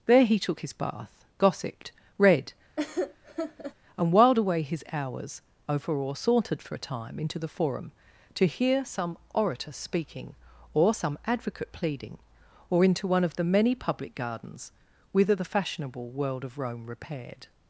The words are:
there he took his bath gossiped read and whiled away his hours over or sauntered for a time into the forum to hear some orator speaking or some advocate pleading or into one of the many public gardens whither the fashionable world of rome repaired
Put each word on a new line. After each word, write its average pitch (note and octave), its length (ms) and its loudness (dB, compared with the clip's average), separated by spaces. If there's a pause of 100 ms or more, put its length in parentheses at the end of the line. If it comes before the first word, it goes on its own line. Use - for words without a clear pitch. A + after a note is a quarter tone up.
there B3 200 8
he G#3+ 140 4
took - 220 -4
his - 120 -8
bath - 520 -8 (120)
gossiped - 540 0 (260)
read F3 360 6 (1400)
and E3+ 160 2
whiled A#3+ 240 8
away F#3+ 240 0
his D3+ 300 -6
hours C3 500 -8 (260)
over D3 280 -2
or C#3 200 -4
sauntered - 460 0
for - 140 -10
a - 60 -8
time B2 400 -10
into D#3 200 -6
the D#3 100 -4
forum C3+ 440 -4 (420)
to F#3+ 120 4
hear B3+ 380 0
some F3 320 -6 (160)
orator D3+ 400 -2
speaking C3 640 -8 (380)
or F3+ 200 4
some D3+ 340 -4
advocate - 480 -4
pleading C#3+ 460 -6 (500)
or F3 140 4
into F#3+ 240 2
one F3+ 160 2
of E3+ 120 -2
the F3 80 -4
many G#3 320 2
public - 400 -6
gardens - 560 -10 (400)
whither G3 240 4
the F3+ 100 -4
fashionable B2+ 680 -4
world C3 340 -4
of B2+ 140 -10
rome A#2+ 280 -6
repaired - 640 -12 (200)